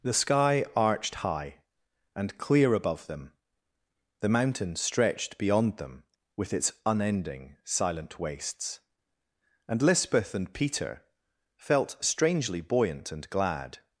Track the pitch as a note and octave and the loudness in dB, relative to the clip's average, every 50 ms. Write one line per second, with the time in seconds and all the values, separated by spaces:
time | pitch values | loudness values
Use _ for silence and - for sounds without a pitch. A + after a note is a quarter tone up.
0 | - B2+ A#2 - - - C#3+ C#3 C#3+ C#3+ C#3+ C#3 - - - A#2 A2 G#2+ G#2+ - | -2 0 0 0 2 4 4 4 6 4 4 2 0 0 2 4 4 4 4 2
1 | - - - - - F#2+ D#2+ D2 D2 C#2+ - _ _ _ _ _ _ _ _ _ | -2 -8 -6 -4 -2 -2 -2 -2 -4 -8 -12 _ _ _ _ _ _ _ _ _
2 | _ _ _ G2 G2+ G2 - - - - C#3+ D3 C#3 B2+ A2+ G2 - F2+ D#2+ - | _ _ _ -6 -6 -6 -6 -10 0 4 4 6 6 6 4 2 2 -2 -4 -4
3 | - - D#2 D2 C#2 - _ _ _ _ _ _ _ _ _ _ _ _ _ _ | -8 -10 -10 -10 -10 -16 _ _ _ _ _ _ _ _ _ _ _ _ _ _
4 | _ _ _ _ - G#2 A2+ A#2 B2+ C3+ B2+ - G2+ F2 E2 - - - - - | _ _ _ _ 0 2 4 4 2 0 0 -2 -4 -6 -4 -4 -6 -2 2 4
5 | A#2+ G2+ - - - - - - G#2 G2 G2+ G#2+ A#2 A2 - - D2 C2 B1+ B1+ | 2 2 2 -2 -8 -10 -6 -2 0 4 4 4 4 2 -2 -4 -10 -10 -10 -16
6 | _ _ _ _ _ _ _ - G2+ - G2+ D#2+ - - - _ _ A2 A2 G#2 | _ _ _ _ _ _ _ -6 -4 -2 -2 -4 -4 -6 -8 _ _ 0 0 2
7 | G2+ G#2 G2+ G2 E2+ D#2 C#2 C2 C2+ C#2 D2 _ _ - - - G2 F2+ E2+ E2 | 2 0 0 -2 -2 -6 -10 -10 -14 -18 -20 _ _ -6 -2 0 0 0 -2 -4
8 | D2+ - - - E2+ D#2 D2 C#2+ - - - _ - - - - _ _ _ _ | -8 -10 -8 -6 -6 -6 -6 -6 -8 -10 -8 _ -10 -10 -10 -12 _ _ _ _
9 | _ _ _ _ _ _ _ _ _ _ _ _ _ - A2+ A2+ C3+ E3+ F3+ - | _ _ _ _ _ _ _ _ _ _ _ _ _ -4 -2 2 4 4 4 4
10 | - - - A#2+ G#2 - - G2 F#2 - - - D3 C#3+ - - - G#1 - - | 2 2 2 0 0 0 -4 -6 -6 -6 -2 -2 -2 -2 -2 -4 -6 -8 -8 -12
11 | _ _ _ _ _ _ _ _ _ _ _ _ - - D3 C#3 A2+ - - _ | _ _ _ _ _ _ _ _ _ _ _ _ 0 2 2 2 2 -2 -6 _
12 | - - - - D#3 E3 F3+ E3 B2+ A2 F2+ F2 E2 - A#2 B2 A#2 F2+ D2 C#2 | -4 -4 0 2 2 2 2 0 -2 -2 -4 -6 -4 0 2 2 2 2 0 -6
13 | - - D#2+ D#2 D2 - - F#2+ G2 F#2 E2 C#2 C2+ B1+ - - _ _ _ _ | -10 -10 -10 -10 -10 -4 -2 0 0 0 -2 -4 -8 -10 -14 -20 _ _ _ _